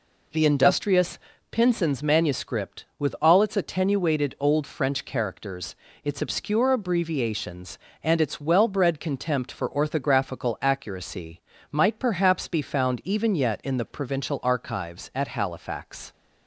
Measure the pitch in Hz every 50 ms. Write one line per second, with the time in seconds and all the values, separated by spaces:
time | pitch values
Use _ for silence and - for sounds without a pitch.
0 | _ _ _ _ _ _ - 160 156 147 147 131 - - 180 - - 208 190 180
1 | 180 - - - _ - _ _ _ _ - - 233 254 233 - 180 151 139 120
2 | 147 151 151 165 165 156 135 - - - 127 110 98 - _ - - _ _ _
3 | 147 139 - - 151 156 175 190 214 208 - 208 - - - 190 190 196 202 202
4 | 180 165 156 147 147 139 - _ 143 147 151 156 147 - - - 139 135 139 -
5 | - - - 127 110 98 90 _ - 101 92 90 92 - - _ _ - - -
6 | _ 143 143 - 147 135 - - - - 208 220 247 269 262 233 190 180 180 170
7 | 170 160 160 139 120 113 107 - - 95 87 90 90 - - _ _ - - _
8 | - 151 165 160 160 147 - - 143 151 170 190 220 220 190 196 185 175 165 -
9 | - 165 139 131 - - 151 131 123 - - - 131 - - 143 151 151 - 151
10 | 120 151 135 131 135 - 131 - - 123 110 _ - 139 135 - - 110 95 92
11 | - - - 95 82 80 82 _ _ _ _ - - _ - 151 160 208 214 _
12 | - 247 190 165 196 185 185 - - - - 156 139 - - 139 131 127 127 117
13 | _ 165 202 208 214 226 202 156 131 117 104 - - 139 131 123 117 _ - -
14 | 139 120 139 135 - - 147 117 - 127 127 120 - - 120 98 87 85 87 -
15 | - - _ 131 139 - - 127 104 92 85 82 - - 80 73 - _ - -
16 | - - _ _ _ _ _ _ _